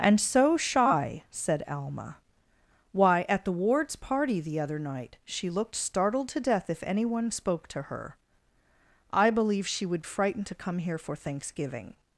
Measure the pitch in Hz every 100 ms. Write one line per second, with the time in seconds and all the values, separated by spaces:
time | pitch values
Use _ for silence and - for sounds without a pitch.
0 | 208 208 - 254 285 330 - 269 240 156
1 | 123 151 _ - - 151 - 143 139 139
2 | - - _ _ _ _ _ _ _ 190
3 | 190 175 - 196 - 180 202 277 302 -
4 | - 269 285 190 156 156 147 151 147 131
5 | 120 - - - 180 175 220 - - 190
6 | 196 254 262 302 254 208 - 165 - 196
7 | 233 233 226 - - 170 - 143 139 120
8 | 117 - _ _ _ _ _ _ _ _
9 | _ - 220 226 220 202 185 - 185 170
10 | - - 196 214 202 185 - 180 170 160
11 | - 147 151 143 - - 143 120 98 -
12 | _